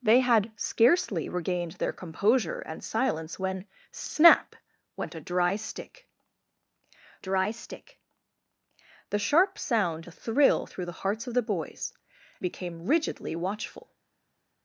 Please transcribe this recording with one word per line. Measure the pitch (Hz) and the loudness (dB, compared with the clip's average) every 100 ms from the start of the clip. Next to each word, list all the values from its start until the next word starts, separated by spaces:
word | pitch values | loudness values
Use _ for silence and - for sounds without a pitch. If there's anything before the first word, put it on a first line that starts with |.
They | 226 240 | 4 4
had | 254 226 202 | 4 2 2
scarcely | - - - 233 339 - 175 160 | -8 -12 4 4 4 0 -4 -2
regained | 175 170 180 170 | -2 -2 -2 -4
their | - 170 | -4 -4
composure | - 165 160 202 254 170 - | -4 -10 2 4 4 2 -6
and | - 160 | -6 -8
silence | - 226 254 160 160 - | -4 -2 0 -2 -6 -4
when, | 185 190 - _ _ | -4 -4 -8 _ _
"snap!" | - - - 320 - - - _ _ _ | -14 -12 6 6 6 0 -20 _ _ _
went | - 170 | -8 -6
a | 165 | -6
dry | 170 180 175 | -4 0 0
stick | 208 - - - - _ _ _ _ _ _ _ _ _ _ - - | -2 -6 -10 -12 -16 _ _ _ _ _ _ _ _ _ _ -20 -14
dry | 185 190 190 | -2 0 0
stick. | 226 - 131 - _ _ _ _ _ _ _ _ _ _ - _ | -4 -10 -12 -12 _ _ _ _ _ _ _ _ _ _ -20 _
The | 208 | -4
sharp | - 294 381 - | 2 4 4 -2
sound | - 226 180 160 160 | -2 0 0 -2 -10
a | - | -10
thrill | - 233 277 160 | -4 4 4 4
through | - - 175 | -2 -6 -6
the | 165 | -2
hearts | 190 220 - | -2 -2 0
of | |
the | 240 | -2
boys, | 233 180 - - - _ _ _ - _ | 0 -2 -4 -8 -12 _ _ _ -20 _
became | 180 - 180 165 | -6 -4 -8 -6
rigidly | 175 311 - - 156 165 | 0 0 0 -6 -6 -4
watchful. | 175 214 - - - _ _ _ _ _ _ _ | -4 -4 -10 -12 -18 _ _ _ _ _ _ _